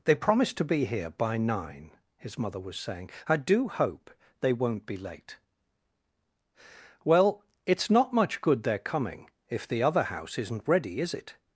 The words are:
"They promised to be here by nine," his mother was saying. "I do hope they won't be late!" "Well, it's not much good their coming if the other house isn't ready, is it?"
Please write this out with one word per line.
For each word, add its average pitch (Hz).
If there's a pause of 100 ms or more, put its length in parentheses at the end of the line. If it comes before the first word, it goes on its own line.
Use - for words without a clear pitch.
"They 156
promised 226
to 175
be 143
here 95
by 110
nine," 82 (260)
his -
mother 101
was 92
saying. 92 (180)
"I 160
do 208
hope 107 (280)
they 131
won't 117
be 101
late!" 92 (1700)
"Well, 180 (220)
it's -
not 247
much 196
good 127
their 107
coming - (200)
if -
the 117
other 156
house 90
isn't 110
ready, 143
is 175
it?" - (200)